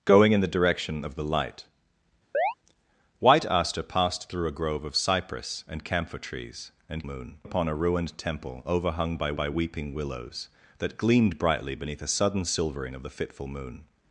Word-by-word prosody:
Going 105 Hz, +2 st, +10 dB
in 105 Hz, -2 st, +6 dB
the 95 Hz, 0 st, +1 dB
direction 80 Hz, -4 st, +2 dB
of 75 Hz, -, -7 dB
the 75 Hz, -, -6 dB
light. 75 Hz, -3 st, -2 dB, 1.5 s
White -, -, +8 dB
Aster -, -, +1 dB
passed 90 Hz, 0 st, 0 dB
through 85 Hz, -2 st, -2 dB
a -, -, -5 dB
grove 75 Hz, 0 st, -3 dB
of 75 Hz, -, -7 dB
cypress -, -, 0 dB
and -, -, -9 dB
camphor -, -, -2 dB
trees, 60 Hz, -2 st, -10 dB, 0.2 s
and 80 Hz, +1 st, -7 dB
moon 70 Hz, -4 st, -11 dB
upon 90 Hz, -3 st, -1 dB
a 75 Hz, -, -1 dB
ruined 85 Hz, -1 st, 0 dB
temple 70 Hz, -6 st, -6 dB
overhung 85 Hz, -1 st, -1 dB
by 75 Hz, -2 st, -1 dB
by 75 Hz, -1 st, -2 dB
weeping 80 Hz, -2 st, -3 dB
willows 70 Hz, -5 st, -7 dB, 0.3 s
that -, -, -4 dB
gleamed 110 Hz, -5 st, +5 dB
brightly 70 Hz, -2 st, +1 dB
beneath 75 Hz, +2 st, -8 dB
a 75 Hz, -, -9 dB
sudden 100 Hz, +2 st, +2 dB
silvering 70 Hz, -7 st, -1 dB
of 65 Hz, -, -12 dB
the -, -, -9 dB
fitful 70 Hz, -, -8 dB
moon. 70 Hz, -2 st, -11 dB
80 Hz, 170 wpm, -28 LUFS, 70-90 Hz, 1.5 s, Going